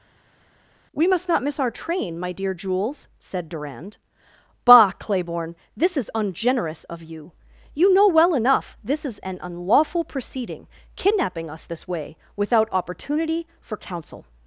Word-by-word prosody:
"We 320 Hz, -, +2 dB
must 365 Hz, -1 st, +2 dB
not 335 Hz, -6 st, +2 dB
miss 290 Hz, 0 st, -1 dB
our 255 Hz, -3 st, +1 dB
train, 275 Hz, -, -4 dB
my 180 Hz, +1 st, -4 dB
dear 195 Hz, +1 st, -3 dB
Jules!" 190 Hz, -, -3 dB
said 180 Hz, -4 st, -4 dB
Durand. 155 Hz, -, -9 dB, 0.7 s
"Bah, 240 Hz, -5 st, +11 dB
Claiborne! 170 Hz, -4 st, -3 dB, 0.2 s
this 355 Hz, +2 st, +2 dB
is 260 Hz, -7 st, 0 dB
ungenerous 210 Hz, -4 st, -1 dB
of 170 Hz, -1 st, -10 dB
you. 160 Hz, 0 st, -13 dB, 0.4 s
You 370 Hz, +5 st, +5 dB
know 405 Hz, +2 st, +7 dB
well 335 Hz, -1 st, +5 dB
enough 265 Hz, +1 st, +1 dB
this 295 Hz, +3 st, -1 dB
is 235 Hz, -7 st, -2 dB
an 190 Hz, -1 st, -7 dB
unlawful 190 Hz, -, +1 dB
proceeding 260 Hz, -3 st, -4 dB, 0.3 s
kidnapping 365 Hz, -, 0 dB
us 155 Hz, +1 st, -4 dB
this 170 Hz, +1 st, -5 dB
way 160 Hz, -3 st, -5 dB, 0.2 s
without 220 Hz, +1 st, +2 dB
opportunity 305 Hz, -, -2 dB
for 215 Hz, -, -7 dB
counsel." 170 Hz, -, -8 dB
210 Hz, 145 wpm, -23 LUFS, -, 0.7 s, Bah